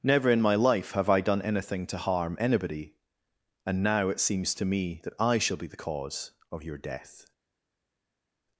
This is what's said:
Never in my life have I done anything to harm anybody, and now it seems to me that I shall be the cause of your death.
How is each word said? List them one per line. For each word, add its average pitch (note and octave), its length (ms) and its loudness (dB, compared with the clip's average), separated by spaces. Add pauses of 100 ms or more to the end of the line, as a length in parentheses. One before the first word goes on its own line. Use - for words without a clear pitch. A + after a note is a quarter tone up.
Never C3 280 4
in A2+ 100 4
my G#2 140 6
life A2 360 2
have G2 180 0
I G2 120 6
done G2+ 220 0
anything G2 460 -4
to - 100 -6
harm F2 400 -2
anybody, F2+ 560 -2 (720)
and F#2 160 0
now G#2 280 2
it G2 100 -4
seems F#2+ 340 -2
to - 100 -4
me F#2 380 -2
that - 160 -10
I A#2 200 2
shall G2+ 180 -2
be E2 100 -10
the - 160 -14
cause D2 520 -8 (200)
of D#2 100 -10
your D2+ 140 -8
death. - 500 -12 (1300)